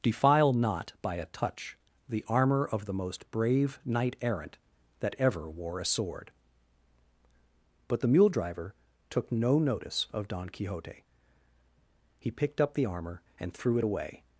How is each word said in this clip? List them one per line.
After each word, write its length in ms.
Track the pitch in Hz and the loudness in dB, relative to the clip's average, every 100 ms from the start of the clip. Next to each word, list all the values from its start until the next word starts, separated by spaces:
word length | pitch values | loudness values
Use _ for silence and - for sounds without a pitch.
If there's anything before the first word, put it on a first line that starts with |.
"Defile 500 | 117 - 139 151 147 | 0 4 6 6 6
not 420 | 120 117 87 - - | 4 0 -2 -6 -8
by 120 | 101 | -6
a 120 | 87 - | -4 -8
touch 500 | - 104 - - - _ _ - | -4 -4 -4 -14 -14 _ _ -6
the 160 | 113 - | -6 0
armor 400 | 117 131 139 143 | 2 4 2 0
of 180 | 104 | -2
the 80 | 101 | -2
most 360 | 95 92 - - | -4 -4 -8 -6
brave 500 | 110 113 135 139 131 | 0 2 2 2 -4
knight 300 | 131 117 123 - | -4 0 -2 -2
errant 380 | 120 92 76 - _ _ _ _ | -2 -2 -6 -16 _ _ _ _
that 160 | 107 - | -6 2
ever 280 | 131 92 80 | 2 2 -10
wore 320 | 80 85 90 | -8 -6 -4
a 60 | |
sword." 460 | 87 - 95 76 - _ _ _ _ _ _ _ _ _ _ _ _ _ _ _ _ | -2 -2 -2 -6 -14 _ _ _ _ _ _ _ _ _ _ _ _ _ _ _ _
But 120 | 120 | 0
the 80 | 120 | 4
mule 220 | 147 202 | 6 6
driver 440 | 143 87 85 87 - _ _ _ | 4 -4 -6 -10 -12 _ _ _
took 200 | - - | -4 0
no 280 | 113 120 151 | 0 2 4
notice 480 | 147 107 - - - | 2 -2 -4 -6 -4
of 180 | 110 104 | -6 -6
Don 180 | 90 90 | -8 -8
Quixote. 560 | - 92 87 - - _ _ _ _ _ _ _ _ _ _ _ _ | -8 -6 -6 -10 -18 _ _ _ _ _ _ _ _ _ _ _ _
He 140 | 117 | -8
picked 300 | - 143 - | -2 -4 0
up 120 | 147 | 0
the 120 | - 117 | 0 -2
armor 360 | 87 82 90 _ - | -2 -8 -10 _ -10
and 120 | 90 | -10
threw 280 | - 123 120 | -2 0 2
it 60 | |
away. 400 | 113 90 76 - _ | 0 -2 -6 -12 _